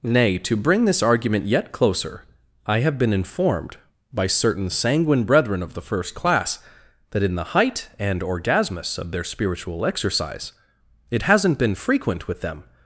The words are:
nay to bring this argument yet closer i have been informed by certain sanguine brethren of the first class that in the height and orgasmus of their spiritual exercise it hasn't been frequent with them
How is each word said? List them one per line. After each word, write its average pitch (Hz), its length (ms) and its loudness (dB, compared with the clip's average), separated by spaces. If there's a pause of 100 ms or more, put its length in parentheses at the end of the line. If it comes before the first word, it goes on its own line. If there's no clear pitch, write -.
nay 117 360 4
to - 160 -2
bring 180 300 2
this 196 180 2
argument 117 420 2
yet 113 260 0
closer - 540 0 (400)
i 110 140 0
have 143 180 0
been 117 160 2
informed 98 640 -2 (340)
by 98 160 0
certain 95 420 0
sanguine 139 560 2
brethren 110 360 2
of 82 140 -8
the 90 60 -6
first - 340 -4
class 151 440 -2 (520)
that 101 120 0
in 90 120 0
the 85 200 -6
height 247 340 2 (100)
and 95 240 -2
orgasmus 92 760 -2
of 87 140 -8
their 90 120 -4
spiritual 90 600 -4
exercise - 680 -4 (580)
it 117 120 0
hasn't 190 360 4
been 107 160 2
frequent 247 520 -2
with - 140 -6
them 78 220 -8 (220)